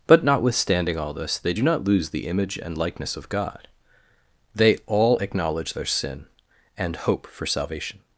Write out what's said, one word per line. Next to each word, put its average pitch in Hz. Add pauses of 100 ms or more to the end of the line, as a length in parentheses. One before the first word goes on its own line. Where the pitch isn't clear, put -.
But 165
notwithstanding 90
all 76
this 76
they 87
do 98
not 156
lose 98
the -
image 95
and 82
likeness -
of 80
God. - (880)
They 110
all 110
acknowledge 82
their 76
sin 69 (500)
and 87
hope -
for -
salvation. 73 (160)